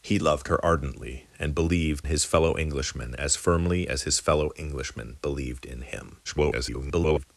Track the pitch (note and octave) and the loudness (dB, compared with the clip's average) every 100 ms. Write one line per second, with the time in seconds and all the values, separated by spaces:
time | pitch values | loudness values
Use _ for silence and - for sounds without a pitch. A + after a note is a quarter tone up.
0 | - G2+ D#2 D2+ - E2+ E2+ D#2 C#2 A1+ | 0 2 4 2 2 2 4 2 0 -6
1 | A#1 B1+ - - D2+ D2+ E2 F2 D#2 C#2+ | -12 -12 -16 -6 -2 0 2 2 2 -2
2 | C#2+ D2+ - E2 E2 - D#2 C#2+ C2+ C2 | -2 0 2 4 4 2 -2 -2 -4 -6
3 | A#1+ A#1+ D2+ - F2+ E2+ F2 F2+ F2+ - | -10 -6 -2 0 4 4 4 2 0 -2
4 | - - - D2+ D2+ - D2+ C#2 - - | 0 0 2 2 2 -4 -6 -6 -6 -8
5 | A#1 B1 D2 C#2 B1+ B1+ - B1+ C2 - | -12 -6 -4 -2 -4 -8 -10 -12 -10 -12
6 | - - - - D2 A#1+ A#1 B1 C#2 E2+ | -12 -14 -6 0 2 2 -4 -6 -2 2
7 | D#2 D2 - | 4 2 0